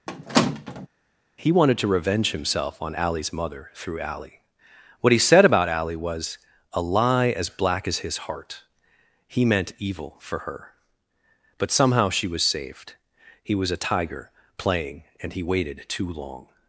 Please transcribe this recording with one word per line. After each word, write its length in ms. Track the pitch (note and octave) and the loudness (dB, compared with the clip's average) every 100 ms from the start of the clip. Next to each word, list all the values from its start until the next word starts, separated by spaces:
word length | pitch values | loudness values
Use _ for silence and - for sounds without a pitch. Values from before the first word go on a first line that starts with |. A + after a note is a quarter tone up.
| - - - - - - - - - _ _ _ _ - | -12 -14 2 2 2 -4 -12 -16 -16 _ _ _ _ -4
He 140 | D#3 | 2
wanted 240 | F3+ D3 A#2+ | 6 6 4
to 100 | G#2+ | 2
revenge 440 | F#2 E2+ G#2+ G#2+ | 2 2 0 -2
himself 480 | D#2+ C#2+ E2+ C#2+ - | -4 -4 -4 -4 -6
on 140 | D#2+ | -8
Allie's 380 | E2 E2+ E2 D#2 | -2 -2 -2 -4
mother 380 | E2 E2 C#2+ - - | -6 -6 -8 -16 -14
through 240 | - D#2+ | -10 -8
Allie.... 420 | D2+ C#2+ C2 _ _ _ _ - - _ | -8 -10 -14 _ _ _ _ -20 -20 _
What 100 | A#2+ | 4
he 80 | A#2 | 4
said 260 | - E3+ G3 | 8 8 10
about 220 | G#2 F2 | 6 4
Allie 280 | E2 E2 E2 | 0 -2 -4
was 440 | E2+ E2 D#2+ - _ _ _ | -4 -4 -8 -12 _ _ _
a 80 | F#2 | -4
lie 460 | F2 G2 A#2+ B2+ B2 | 0 2 4 4 2
as 200 | G2+ F2 | 0 -6
black 400 | - F#2 F#2 F#2+ | -2 0 0 -4
as 120 | - | -6
his 180 | E2 - | -6 -8
heart. 460 | - D#2 - - _ _ _ _ _ _ _ | -8 -10 -12 -20 _ _ _ _ _ _ _
He 180 | - | 0
meant 300 | B2 G2+ F2+ - | 2 2 0 -6
evil 380 | G2 F#2 C#2+ _ | -8 -6 -10 _
for 220 | - D#2+ | -10 -8
her. 280 | - C#2 - _ _ _ _ _ _ _ _ _ | -8 -12 -16 _ _ _ _ _ _ _ _ _
But 120 | G2 | -2
somehow 380 | - C3 B2 G2 | 4 4 4 2
she 180 | - G2 | 0 -4
was 160 | E2 | -2
saved. 520 | - D#2 C2+ - - - _ _ - _ | -2 -2 -8 -14 -20 -20 _ _ -20 _
He 120 | - | -4
was 160 | G2+ F#2 | -2 -2
a 60 | F2 | -4
tiger 540 | - G2 E2+ D2 - _ _ - | -2 -2 -2 -8 -14 _ _ -4
playing 480 | G2 F2 C#2+ D2 - _ | 0 0 -2 -10 -20 _
and 140 | E2+ | -8
he 80 | F#2 | -6
waited 440 | E2+ F#2 D2+ C#2 - | -2 -2 -2 -8 -10
too 200 | - F2+ | -6 -6
long. 380 | D#2 C#2 C2 - _ | -6 -10 -14 -18 _